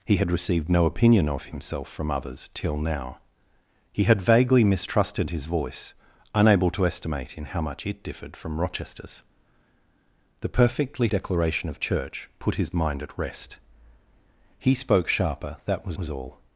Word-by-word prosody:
He 105 -3 +3
had 85 - 0
received 85 -2 +2
no 85 -1 +5
opinion 110 -2 +5
of 70 -2 -5
himself - - -4
from 75 -1 -5
others 65 -1 -5
till 75 - -2
now; 75 -4 -4 0.7
he 100 - +1
had 115 -3 +6
vaguely 120 +5 +6
mistrusted 100 -4 +1
his 80 -5 -5
voice, 80 -1 -4 0.4
unable 105 -4 +6
to 90 +1 +2
estimate 75 -6 -5
in 75 - -8
how 80 +4 -4
much 75 -3 -6
it - - -5
differed - - -10
from 80 0 -7
Rochester's. 90 +1 -5 1.2
The - - -3
perfectly 125 +1 +2
declaration 85 -5 -1
of - - -9
Church - - -3
put - - -1
his - - -2
mind 80 -5 -1
at 75 - -12
rest. - - -5 1.0
He 130 - +3
spoke 125 -10 +3
sharper - - -1
that - - -2
was 90 -3 -5
was 85 -4 -5
all. 65 -3 -9
85 Hz, 160 wpm, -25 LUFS, 75-105 Hz, 1.2 s, had